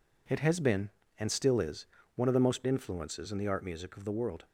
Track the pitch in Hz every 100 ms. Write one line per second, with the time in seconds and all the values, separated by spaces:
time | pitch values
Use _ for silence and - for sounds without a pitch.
0 | _ _ _ 131 151 175 135 98 101 _
1 | _ _ 110 - 139 120 78 78 - _
2 | _ - 123 127 127 123 131 131 - 90
3 | 78 - 90 101 101 95 90 82 90 -
4 | 98 107 117 82 -